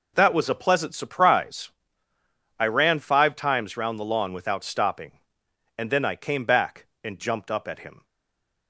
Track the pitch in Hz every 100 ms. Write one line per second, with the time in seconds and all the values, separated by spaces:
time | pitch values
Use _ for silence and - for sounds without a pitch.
0 | _ - 190 170 - 127 - 180 151 -
1 | 127 - 180 113 65 - - _ _ _
2 | _ _ _ _ _ _ 110 117 160 160
3 | - 139 151 147 147 131 101 - 113 110
4 | 107 113 95 92 104 98 - - 104 -
5 | 78 _ _ _ _ _ _ - 113 139
6 | 123 90 - 143 120 123 90 - _ _
7 | 113 95 - 110 - 107 - 80 73 -
8 | _ _ _ _ _ _